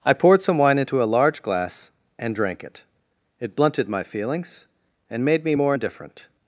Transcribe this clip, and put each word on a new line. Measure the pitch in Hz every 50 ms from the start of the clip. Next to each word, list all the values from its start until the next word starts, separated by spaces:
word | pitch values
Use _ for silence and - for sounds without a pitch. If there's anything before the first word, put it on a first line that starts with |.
| _
I | 139 135
poured | - - 180 190 190
some | - - 180
wine | 151 143 139 139 139
into | 135 - 139 131
a | 117
large | 110 113 123 139 156 147 - -
glass | 110 95 90 90 90 - - - _ _ _ _ _ _
and | - 117 117 110
drank | 101 107 95 90 - -
it. | 67 _ - _ _ _ _ _ _ _ _ _ _ _ _
It | 123 107 -
blunted | - 147 151 147 - 117
my | 98 104 95 85
feelings, | - - 107 104 120 147 175 170 - - - _ _ _ _ _ _ _ _ _ _
and | 117 117 127
made | 147 160 160 156
me | 160
more | 151 139 143 143
indifferent. | 143 127 110 92 - - - - _ - - _ _ _ _